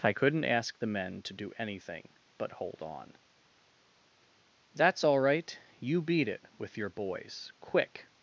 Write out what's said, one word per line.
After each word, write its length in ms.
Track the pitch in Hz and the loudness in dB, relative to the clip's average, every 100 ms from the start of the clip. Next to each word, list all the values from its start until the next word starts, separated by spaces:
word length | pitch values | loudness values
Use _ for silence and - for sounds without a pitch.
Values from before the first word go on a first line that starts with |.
I 100 | 110 | 2
couldn't 340 | 101 139 156 | 4 2 4
ask 340 | 127 120 113 - | 2 2 0 -4
the 80 | 113 | -2
men 340 | 104 92 95 | -2 -4 -8
to 100 | - | -12
do 180 | 98 101 - | -10 -10 -6
anything 520 | 110 98 - 82 - _ _ _ | -8 -8 -10 -14 -14 _ _ _
but 160 | 110 | -8
hold 240 | - 90 - | -6 -10 -8
on." 320 | 80 71 - - _ _ _ _ _ _ _ _ _ _ _ _ _ _ _ | -10 -10 -14 -20 _ _ _ _ _ _ _ _ _ _ _ _ _ _ _
"That's 280 | - 170 - | 4 4 6
all 160 | 156 139 | 4 6
right. 380 | 135 151 - - - - | 4 2 -2 -16 -20 -10
You 220 | 120 175 | -2 0
beat 260 | 160 170 117 | 2 2 2
it, 180 | - - - | -2 -10 -12
with 200 | - - | -10 -6
your 120 | 101 | -6
boys, 640 | 98 98 87 - - - _ | -4 -4 -6 -8 -14 -16 _
quick! 480 | - 180 - - - _ | 0 2 2 -6 -20 _